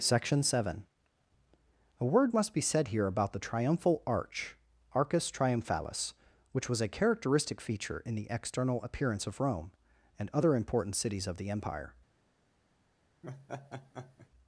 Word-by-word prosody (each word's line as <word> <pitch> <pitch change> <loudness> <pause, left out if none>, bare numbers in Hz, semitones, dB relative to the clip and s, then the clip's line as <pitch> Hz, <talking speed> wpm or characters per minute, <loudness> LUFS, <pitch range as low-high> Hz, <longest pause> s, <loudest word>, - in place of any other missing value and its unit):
Section 125 +4 +4
seven. 120 -8 +1 1.1
A 120 - 0
word 240 - +5
must 215 -2 +2
be 155 - +1
said 155 -2 +3
here 110 -3 +1
about 100 +1 0
the 100 - -5
triumphal 155 - +2
arch - - -3 0.4
(arcus 145 +5 +2
triumphalis) 125 -4 -1 0.4
which 130 -1 -2
was 120 -1 +1
a 110 - +1
characteristic 150 - +2
feature 110 -3 -5
in 115 -2 -4
the 105 0 -5
external 125 +1 -1
appearance 120 -4 -2
of 105 +5 -6
Rome 100 - -1 0.5
and 105 - -6
other 150 0 +5
important 110 -3 -1
cities 100 -4 -1
of 90 - -5
the 100 +3 -7
Empire. 105 -10 -6
120 Hz, 135 wpm, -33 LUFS, 105-145 Hz, 1.1 s, word